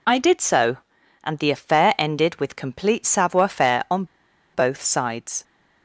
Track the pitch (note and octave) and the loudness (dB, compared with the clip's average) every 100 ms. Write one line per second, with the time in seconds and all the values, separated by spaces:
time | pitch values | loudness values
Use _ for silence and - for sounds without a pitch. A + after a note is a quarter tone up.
0 | - B3+ E4 F4+ - D3 A#2 B2+ _ _ | 2 2 2 0 2 2 2 -2 _ _
1 | _ _ - D#3 D3 C#3 - D#3 F#3+ - | _ _ -8 -2 -2 -2 2 4 4 2
2 | D3+ D3 D#3+ - C#3 - C3+ - G3+ A3+ | -2 0 -2 -2 -8 -6 -12 -4 -2 -2
3 | - - F3 F3+ G3 - C3 B2 - F#3 | -2 0 2 2 0 2 2 2 -2 -4
4 | F#3 _ _ _ _ - B2+ C#3 - D3 | -6 _ _ _ _ -2 -2 -2 -4 -2
5 | B2 A#2 - - - _ _ _ | -4 -8 -10 -14 -14 _ _ _